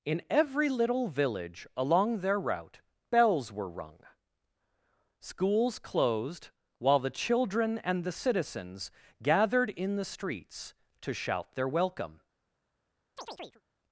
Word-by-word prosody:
In 155 +3 -2
every 300 0 +4
little 245 -1 +1
village 115 - -3
along 185 - +3
their 195 +2 +2
route - - -5 0.3
bells 205 - +5
were 100 -2 -6
rung, 80 -3 -12 1.2
schools 215 +5 0
closed 120 +9 -1 0.3
while 140 +3 +6
the 135 0 -4
children 230 -2 +1
and 180 -4 -2
the 180 - -3
citizens 130 - -3 0.3
gathered 210 - +4
in 195 0 -3
the 200 -1 -2
streets - - -8 0.3
to - - -4
shout - - -4
their 130 0 -2
welcome. 165 - -2
180 Hz, 110 wpm, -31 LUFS, -, 1.2 s, while